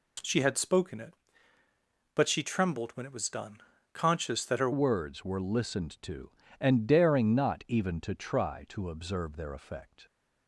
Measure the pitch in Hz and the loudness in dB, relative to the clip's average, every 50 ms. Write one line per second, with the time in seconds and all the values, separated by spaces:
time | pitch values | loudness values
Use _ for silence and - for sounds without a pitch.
0 | _ _ _ - - - - 156 131 139 131 - - - 180 185 180 - - 110 | _ _ _ -14 -8 0 0 2 2 2 0 0 0 2 2 2 2 0 -8 -14
1 | 113 170 _ _ _ _ _ _ _ _ _ _ _ _ _ _ _ _ _ _ | -14 -16 _ _ _ _ _ _ _ _ _ _ _ _ _ _ _ _ _ _
2 | _ _ _ - 151 - - 165 143 - - - 190 180 147 117 117 113 - - | _ _ _ 2 2 4 2 -2 -4 -4 0 0 2 2 0 -4 -6 -8 -8 -12
3 | 123 139 135 113 - - - 113 107 107 104 - - _ _ _ _ _ _ - | -12 -10 -8 -8 -8 -6 -6 -6 -8 -8 -14 -20 -20 _ _ _ _ _ _ 0
4 | - 165 170 170 - - 120 - - - 127 120 135 127 147 139 143 131 113 92 | 2 2 2 2 0 -4 -4 -4 0 -2 0 2 2 0 2 2 2 2 2 0
5 | 76 71 71 - - 92 95 95 95 92 107 120 113 - - 101 87 73 - _ | -2 -6 -10 -10 -6 -4 -4 -2 -2 0 -2 -2 -2 -2 -4 -4 -4 -4 -8 _
6 | - - 82 67 64 - _ _ _ - - _ - 131 131 120 110 113 143 165 | -12 -10 -10 -10 -12 -16 _ _ _ -20 -12 _ 2 4 4 4 6 6 6 8
7 | 175 165 147 135 113 107 113 127 143 117 82 - - - 120 113 95 92 85 82 | 8 6 6 4 4 4 4 4 2 0 -2 -4 -6 -2 -2 0 0 0 -4 -4
8 | - - 95 - - - - 127 98 78 69 65 73 _ - 107 95 87 80 80 | -4 -6 -8 -8 -6 -2 0 0 0 -2 -4 -10 -14 _ -8 -6 -6 -6 -6 -8
9 | 85 87 98 90 85 80 76 78 80 73 69 69 - - 85 - - _ _ _ | -6 -4 -4 -4 -4 -4 -6 -8 -8 -8 -8 -10 -10 -12 -12 -12 -12 _ _ _
10 | - _ _ _ _ _ _ _ _ | -20 _ _ _ _ _ _ _ _